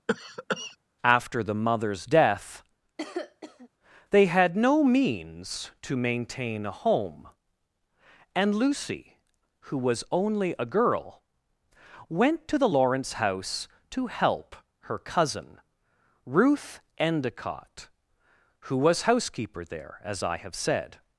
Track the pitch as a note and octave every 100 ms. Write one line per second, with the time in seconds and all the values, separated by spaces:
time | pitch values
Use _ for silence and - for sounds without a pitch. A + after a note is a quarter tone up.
0 | - - - - - - - - _ _
1 | B2 B2 - B2 G#2+ G#2 A2+ A#2 G#2+ G2
2 | - D#3+ B2+ G2+ - - _ _ _ -
3 | D#4 F4 - _ D#4 _ B3 _ _ -
4 | _ G3+ G3 F#3 F3+ F3+ B3 D4+ C#4+ B3+
5 | B3 G#2 D#2+ E2 F#2 - - _ - C3
6 | B2 A#2+ A#2 - A#2+ G#2+ G#2 - A#3 E3+
7 | F#2+ D2 - _ _ _ _ _ _ _
8 | _ - _ F3 G#3 G#3 C4+ C#4+ - E2
9 | - _ _ _ _ _ - C#3+ B2 A#2
10 | - F3 G#3 G#3 F#3 - A#2+ F#3 B3 F#2+
11 | F#2 - _ _ _ _ _ _ - -
12 | - E3 B3+ D#4+ - D4 B3+ C#3+ C3 C3
13 | C3 - G#2+ F#2+ F#2+ - - _ _ -
14 | B3+ - D3+ E2 - - _ _ - G#2+
15 | - - D#3+ G2 C2+ - _ _ _ _
16 | _ _ - C#3+ C4 D4 - - _ _
17 | D#3+ D#3+ B2+ - - D2 - - - _
18 | _ _ _ _ _ _ - C3 D3+ E3+
19 | - A#3+ - - G#2+ - F2 D#2+ C#2+ -
20 | - F#2+ F#2+ E2+ G2 - - A#2+ C#2 -
21 | _